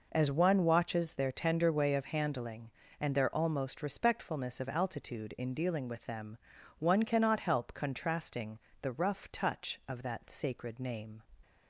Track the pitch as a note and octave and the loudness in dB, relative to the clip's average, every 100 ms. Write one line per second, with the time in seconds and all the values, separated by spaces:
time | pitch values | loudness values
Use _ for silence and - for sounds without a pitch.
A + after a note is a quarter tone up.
0 | _ - C#3+ C#3+ F3+ G3 E3 E3 E3+ F3 | _ 2 2 4 4 6 6 4 4 0
1 | E3 - C3+ - E3 E3 E3 D3 C#3+ C#3 | 0 -2 -2 0 0 2 2 4 2 0
2 | - D3+ D3+ C3+ A#2 A2+ A#2 _ - - | -2 -2 -2 -2 -6 -8 -14 _ -20 -4
3 | C#3+ C#3 C3 - E3 D3 C3+ - D3 - | 0 2 2 2 0 0 -2 -4 -6 2
4 | A#3 A3+ - D3+ B2+ - C3 D#3+ F#3 C#3 | 2 0 -4 -4 -4 0 0 2 0 -2
5 | - A#2 G#2+ - B2+ C3 F3 D#3+ B2+ A#2 | -6 -6 -6 -4 -4 0 0 0 -4 -6
6 | - A2 G#2+ A2 _ - - _ E3 G3+ | -6 -8 -8 -14 _ -20 -20 _ 4 4
7 | A3 A3+ A3 G#3+ - C3+ - - C#3+ C3 | 6 4 4 2 2 0 0 -6 -4 -2
8 | E3 E3 - B2 G#2+ A2 _ - C3+ B2 | -2 -2 -4 -6 -8 -12 _ -6 -6 0
9 | F#3 F#3+ - - F3+ - - - - B2 | -2 -2 -8 -2 -2 -2 -10 -10 -8 -6
10 | B2+ A#2 - - C#3 B2 A#2 A#2 B2+ A2+ | -4 -6 -8 -4 -4 -4 -8 -6 -6 -6
11 | A2 G#2+ - - - _ | -10 -16 -20 -20 -20 _